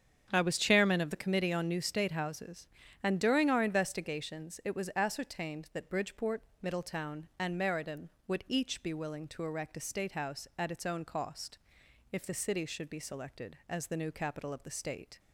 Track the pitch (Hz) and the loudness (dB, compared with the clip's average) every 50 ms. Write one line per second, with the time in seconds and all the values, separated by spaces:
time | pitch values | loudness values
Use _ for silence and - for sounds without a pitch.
0 | _ _ _ _ _ - - 185 175 175 170 - - - 214 208 202 196 185 175 | _ _ _ _ _ 2 4 4 4 4 2 2 6 8 8 8 10 8 6 4
1 | 165 147 185 - - 190 190 190 180 175 170 170 170 170 170 180 165 - - 214 | 4 0 -2 -2 0 2 4 4 4 4 2 2 2 2 2 0 0 0 0 0
2 | 208 190 160 165 151 151 156 - - - 175 - - _ - - - - - _ | 0 2 0 -2 -2 -2 -4 -8 -12 -12 -14 -16 -18 _ -20 -20 -20 -20 -12 _
3 | - 196 196 180 214 226 254 302 311 285 262 240 226 214 190 196 185 - - - | 2 2 4 6 6 6 8 8 6 6 6 6 4 4 4 4 2 2 -2 -6
4 | 165 - 151 151 147 - 165 156 156 165 - - _ 208 190 190 190 180 - 190 | -4 -2 -4 -4 -4 -6 -8 -8 -8 -10 -12 -6 _ -2 -2 -2 -4 -2 2 2
5 | 196 214 - - 262 - - - 170 156 151 156 156 - _ 160 151 _ 185 190 | 2 2 0 -4 -6 -6 -4 -6 -4 -4 -4 -8 -10 -6 _ -8 -6 _ -2 -2
6 | 196 - - - 226 220 220 220 - _ - _ - 180 175 180 170 - - 165 | -2 -2 -4 -4 -2 -2 -2 -4 -6 _ -16 _ -4 -2 -2 -2 -4 -4 -4 -4
7 | 151 151 147 151 160 - _ - 185 180 175 175 190 196 180 160 156 160 151 - | -4 -4 -6 -8 -10 -12 _ -4 -2 -2 0 0 2 2 2 0 -2 -4 -6 -8
8 | 170 170 _ _ _ - 190 190 - - 247 269 254 - - - - 175 160 156 | -10 -14 _ _ _ -2 -2 -2 0 2 2 2 2 0 -4 -6 -4 -4 -4 -2
9 | 160 156 151 151 156 151 - - 165 160 156 160 156 - - 160 - - - 202 | -4 -4 -6 -6 -8 -8 -6 -6 -4 -4 -2 -4 -6 -6 -8 -10 -8 -4 -4 -2
10 | 196 190 - 156 143 139 143 - - - _ - 175 165 170 - - 180 175 165 | -4 -2 -2 -2 -4 -2 -4 -8 -12 -10 _ -4 -4 -4 -4 -4 -2 -2 -2 -2
11 | 160 - - 160 139 - 151 - - - - _ _ _ - - - - - - | -6 -4 -2 -2 -2 -2 -6 -10 -12 -12 -12 _ _ _ -20 -20 -20 -20 -20 -20
12 | _ _ - 185 - - 156 - - - 202 180 160 147 - - 156 147 156 156 | _ _ -6 -6 -4 -4 -4 -2 -2 0 0 0 -2 -4 -6 -8 -8 -8 -8 -10
13 | - - 147 135 127 135 _ - 120 98 - - _ - 165 175 151 - 170 165 | -8 -8 -8 -8 -8 -10 _ -10 -10 -10 -10 -16 _ -4 -4 -4 -2 -2 -2 -2
14 | 156 160 - - 165 147 - - - 143 143 135 - - - - - 165 127 - | -2 -4 -2 -2 -4 -4 -2 -4 -6 -6 -6 -6 -8 -8 -8 -6 -4 -4 -6 -6
15 | - _ - - _ _ | -10 _ -20 -20 _ _